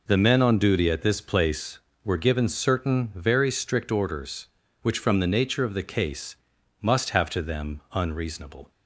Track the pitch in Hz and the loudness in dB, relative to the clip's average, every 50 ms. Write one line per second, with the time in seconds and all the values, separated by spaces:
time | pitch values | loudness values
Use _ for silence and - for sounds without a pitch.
0 | _ - 101 95 101 113 123 131 127 120 113 98 98 101 95 87 87 82 80 78 | _ 2 4 6 6 6 6 6 6 4 4 4 4 4 4 4 2 2 0 0
1 | - 107 101 - - - - 95 85 80 73 - - - - - _ _ _ _ | 0 0 -2 -2 -4 0 2 2 2 2 0 -4 -8 -12 -14 -18 _ _ _ _
2 | _ 104 92 80 82 123 123 123 120 104 - - - 135 131 127 - 139 131 127 | _ -2 -2 2 2 2 2 2 0 -2 -2 -2 0 0 0 0 0 -2 -2 -2
3 | 123 110 98 90 87 113 120 131 139 135 123 - - - 127 120 117 - 113 104 | -2 -6 -8 -2 0 2 2 2 2 0 -2 -6 -4 -2 -2 -2 0 0 -2 0
4 | 101 87 78 71 67 - - - - _ _ _ _ _ _ _ _ 117 110 - | 0 -2 -4 -8 -8 -10 -12 -14 -16 _ _ _ _ _ _ _ _ -4 -4 0
5 | - 120 101 98 92 87 95 113 131 131 - - 131 110 98 98 90 - - 117 | 0 2 2 4 4 2 2 0 0 -2 -2 -4 -4 -2 -2 -6 -6 -4 -4 -2
6 | 95 76 69 - - - - _ _ _ _ _ _ _ _ _ - 104 123 127 | -2 -2 -4 -8 -12 -14 -16 _ _ _ _ _ _ _ _ _ 0 0 0 0
7 | - - - 95 85 - - 92 80 80 78 76 76 76 76 76 _ _ - 95 | 0 2 2 2 2 2 -2 -6 -4 -4 -6 -6 -6 -6 -8 -10 _ _ -4 -2
8 | 90 82 78 82 82 82 80 - - 71 69 73 - _ _ _ _ | -2 -2 -4 -4 -6 -8 -8 -10 -14 -16 -16 -18 -20 _ _ _ _